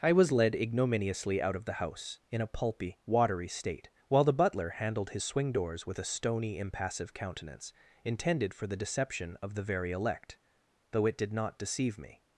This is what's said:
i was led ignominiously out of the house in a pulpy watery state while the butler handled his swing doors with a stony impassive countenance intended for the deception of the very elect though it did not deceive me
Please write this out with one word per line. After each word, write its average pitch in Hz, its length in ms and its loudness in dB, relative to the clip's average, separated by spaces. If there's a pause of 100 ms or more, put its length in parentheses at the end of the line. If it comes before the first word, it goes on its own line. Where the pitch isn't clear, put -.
i 165 100 6
was 180 180 8
led 113 240 6
ignominiously 113 840 2
out 92 140 2
of 92 100 -6
the 98 80 -4
house - 440 -6 (140)
in 113 100 0
a 110 60 0
pulpy 110 580 -4
watery 107 420 4
state - 420 -6 (180)
while 139 160 6
the 147 100 6
butler 104 360 2
handled 110 420 -4
his 101 120 -6
swing 139 300 -2
doors 85 340 -2
with 98 140 -6
a 90 60 -6
stony 113 520 -2
impassive 92 560 -6
countenance 82 600 -10 (320)
intended 117 480 0
for - 120 -8
the 98 120 -4
deception 95 680 -4
of 101 120 -8
the 101 80 -4
very 92 280 -2
elect 95 460 -4 (560)
though 107 120 4
it 110 120 2
did 104 160 -2
not 110 260 -4
deceive 110 400 -2
me - 240 -18 (140)